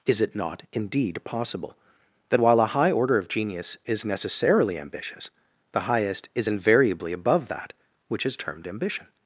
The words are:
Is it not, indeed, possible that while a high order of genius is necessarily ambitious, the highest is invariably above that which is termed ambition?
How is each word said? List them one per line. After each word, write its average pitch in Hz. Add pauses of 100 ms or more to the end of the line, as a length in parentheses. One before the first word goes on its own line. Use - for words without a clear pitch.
Is 110
it 104
not, 85 (100)
indeed, 107
possible 113 (540)
that 120
while 117
a 110
high 147
order 127
of 92
genius 101
is 110
necessarily 104
ambitious, - (440)
the 104
highest 104
is 110
invariably 104
above 117
that - (340)
which -
is 131
termed 82
ambition? 117 (180)